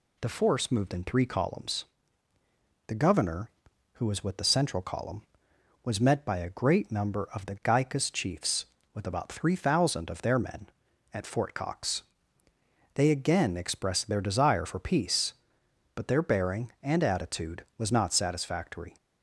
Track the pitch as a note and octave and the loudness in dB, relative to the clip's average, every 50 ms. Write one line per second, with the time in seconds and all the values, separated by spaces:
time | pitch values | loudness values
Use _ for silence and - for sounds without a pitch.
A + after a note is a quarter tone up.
0 | _ _ _ _ - A#2 - - G#3+ A3 D3+ B2+ - - C3 G#2+ G2 - - F2+ | _ _ _ _ -6 -6 -2 2 2 2 2 2 0 0 0 0 0 -2 -4 -6
1 | F2+ - - C3 B2+ - - F#2+ F2 - - - - - - - - _ _ _ | -4 0 2 2 2 4 2 -2 -2 -2 -4 -8 -8 -6 -6 -6 -8 _ _ _
2 | _ _ _ _ _ _ _ _ _ _ _ _ _ _ _ _ _ - A2+ G#2+ | _ _ _ _ _ _ _ _ _ _ _ _ _ _ _ _ _ -8 -2 2
3 | D3 F3 G#3 F#3 A2 F2 D#2+ F2+ G#2+ - _ _ _ - _ _ _ _ _ - | 4 4 6 4 2 0 -2 -4 -8 -10 _ _ _ -20 _ _ _ _ _ -2
4 | A#2+ A2 G2+ - - G2 - - - - - C3 C#3+ C#3 - F#2 F2+ - - - | -2 -2 -2 -2 -4 -6 -6 -2 0 2 4 4 2 2 0 -4 -4 -4 -6 -6
5 | - - F#2+ G#2+ _ _ _ _ _ _ _ _ _ _ _ _ _ B2 A2 G2 | -6 -8 -10 -12 _ _ _ _ _ _ _ _ _ _ _ _ _ -4 0 4
6 | A#2+ C3 C#3+ C#3 - - G2 F2+ E2+ F2 - - A#2+ C3 E3+ - - - A2 G#2 | 6 4 4 4 2 -2 -2 -2 -2 -6 -6 0 2 4 4 4 2 0 -2 0
7 | G#2 G#2 G2 G#2 G2 - - G#2+ G2 G2+ G2 - _ A#2 A2+ B2+ C3+ - - C#3 | 0 0 -2 -2 -4 -4 -8 -10 -8 -8 -10 -4 _ 4 4 4 4 0 -2 -4
8 | - - - - - G2 E2+ - - - - - - _ _ _ _ _ _ G#2+ | -4 -2 -4 -4 -4 -4 -6 -6 -4 -4 -4 -4 -6 _ _ _ _ _ _ -8
9 | - F#2+ F#2 F2 - - - - - D#3+ F#3 F3+ - C#3+ D3 E3+ F3+ D#3 - - | -6 -4 -6 -6 -6 -8 -8 -2 0 0 0 2 0 2 4 4 4 2 2 -2
10 | E2 E2+ E2+ - - A#2 B2+ B2+ - - - - G#2 - _ _ _ _ _ _ | -6 -6 -8 -2 2 2 2 2 2 -2 -6 -12 -16 -18 _ _ _ _ _ _
11 | _ _ - G#2 - - - A#2 G2 - - - G2+ G2 - _ - - - - | _ _ -10 -10 -10 -4 -2 -2 -2 -2 -4 -6 -6 -6 -6 _ -6 -6 -6 -6
12 | - _ _ _ _ _ _ _ _ _ _ _ _ _ _ _ _ _ _ - | -8 _ _ _ _ _ _ _ _ _ _ _ _ _ _ _ _ _ _ 2
13 | C#3 D3+ D3+ C#3 C3 D3+ E3 G3 E3 G#2 F2 F2 F2 - - _ - F#2+ F#2 - | 4 4 4 4 2 2 4 4 4 2 0 -2 -4 -6 -6 _ -2 -2 0 -2
14 | - - G#2+ G#2 F#2+ G#2 G2 B2 C#3 D3+ A2+ E2+ E2 - - F#2 - - F#3+ D#3 | -2 0 -2 0 0 0 2 4 4 4 4 2 -2 -4 -8 -8 -4 0 0 0
15 | - - - - - - - _ _ _ _ _ _ _ _ _ _ _ _ - | 0 0 -2 -2 -2 -4 -6 _ _ _ _ _ _ _ _ _ _ _ _ -10
16 | - - B2 D3+ F3 - G#2+ G2 F2+ F#2 F#2 A2 A#2+ A#2 _ _ - C#3 D#3 F3 | -2 0 0 0 2 2 2 2 2 0 -2 -4 -6 -8 _ _ -4 0 0 2
17 | D#3+ A#2 F#2 F2+ - - - - E2+ E2 E2+ - - _ _ - A2+ G2 A#2+ A#2 | 2 2 2 0 -2 -6 -6 -6 -6 -6 -8 -10 -14 _ _ -6 -2 2 4 4
18 | G2+ F2+ - - G2 F2+ F2 F2 - - F2 E2+ E2+ - - E2+ E2+ E2 - _ | 2 4 2 0 0 0 -2 -4 -6 -4 -6 -6 -6 -8 -12 -12 -12 -12 -14 _
19 | _ _ _ _ | _ _ _ _